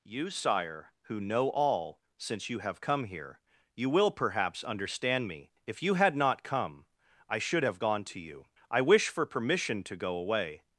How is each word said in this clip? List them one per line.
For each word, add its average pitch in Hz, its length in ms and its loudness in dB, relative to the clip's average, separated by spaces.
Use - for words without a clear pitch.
"You, 131 260 -6
sire, 87 640 0
who 110 180 -4
know 113 280 2
all, 101 520 0
since - 320 -6
you 117 100 -2
have 95 220 -4
come 143 220 0
here; 80 360 -10
you 123 140 0
will, 190 220 4
perhaps, 98 520 0
understand 123 640 -2
me. 76 240 -12
If - 160 -8
you 196 100 2
had 180 220 4
not 139 280 2
come, 82 420 -4
I 110 100 -2
should 165 240 0
have 104 160 0
gone 107 280 0
to - 140 -12
you. 76 260 -14
I 127 100 4
wish 175 280 6
for 160 160 0
permission 123 580 -2
to 98 120 -10
go 90 200 -4
away. 87 460 -2